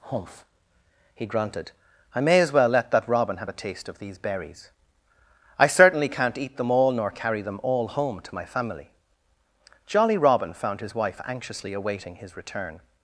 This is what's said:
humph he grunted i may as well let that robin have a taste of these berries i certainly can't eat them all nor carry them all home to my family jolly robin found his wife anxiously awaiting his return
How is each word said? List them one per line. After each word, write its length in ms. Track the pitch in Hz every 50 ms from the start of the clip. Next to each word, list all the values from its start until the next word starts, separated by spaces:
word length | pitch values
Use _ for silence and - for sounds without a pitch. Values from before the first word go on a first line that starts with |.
humph 440 | - - 135 110 87 - - - - _ _ _ _ _ _ _ _ _ _ _ _ _ _
he 120 | - 117
grunted 460 | 101 110 110 107 104 - 85 78 - _ _ _ _ _ _ _ _ -
i 80 | 120
may 180 | 139 156 175 180
as 120 | 175 147
well 180 | 143 147 123 117
let 220 | 123 127 117 -
that 160 | - 113 -
robin 300 | - 120 117 117 - 117
have 120 | 104 110
a 40 | 101
taste 360 | - - - 101 90 - -
of 100 | - 90
these 200 | _ 104 98 95
berries 520 | 95 - 104 98 95 82 80 82 - - - _ _ _ _ _ _ _ _ _ _ _ _ _ _ _ _ _
i 100 | - 135
certainly 400 | 147 - - 185 185 175 151 147
can't 300 | 139 - - 131 120 117
eat 180 | 131 139 127 -
them 160 | - 123 120
all 200 | 123 127 131 131
nor 180 | 127 117 104 98
carry 320 | - - - 113 110 107
them 180 | 98 101 98 101
all 260 | - 127 131 123 117
home 320 | 101 - 143 143 139 107 87
to 120 | - - -
my 120 | 92 85
family 460 | - - 127 120 113 90 73 69 _ _ _ _ _ _ _ _ _ _ _ _ _ _ _ _ - _ _ _
jolly 320 | - - 208 226 226 214
robin 360 | 196 147 139 127 110 98 85 85
found 260 | - - 107 101 98
his 140 | 117 101 -
wife 260 | 113 107 98 - - -
anxiously 480 | - 127 127 - - 110 - - 101 98
awaiting 420 | 101 98 104 101 95 - 90 90
his 200 | - 104 90 -
return 440 | 92 - - - 107 95 82 80 85 _ _ _ _